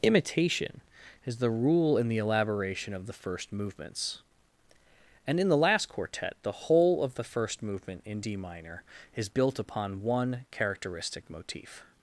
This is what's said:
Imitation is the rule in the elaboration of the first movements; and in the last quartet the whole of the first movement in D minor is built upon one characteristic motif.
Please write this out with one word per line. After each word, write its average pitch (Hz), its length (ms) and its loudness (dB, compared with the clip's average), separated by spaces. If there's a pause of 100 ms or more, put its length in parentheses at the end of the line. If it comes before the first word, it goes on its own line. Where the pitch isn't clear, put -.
Imitation - 760 2 (440)
is 117 120 -6
the 120 140 2
rule 147 460 4
in 117 100 2
the 113 100 2
elaboration 107 800 0
of 92 100 -8
the 104 80 -12
first - 400 -8
movements; 101 640 -8 (1080)
and 156 120 2
in 196 80 4
the 160 100 6
last 190 320 4
quartet - 520 -6
the 104 100 -2
whole 170 520 4
of 127 120 -4
the 117 80 -6
first - 380 -4
movement 98 440 -6
in 104 160 -6
D 104 160 -4
minor 85 480 -10 (320)
is 107 120 -2
built 131 300 2
upon 101 440 -4
one 123 500 0
characteristic 95 760 -6
motif. - 600 -14 (140)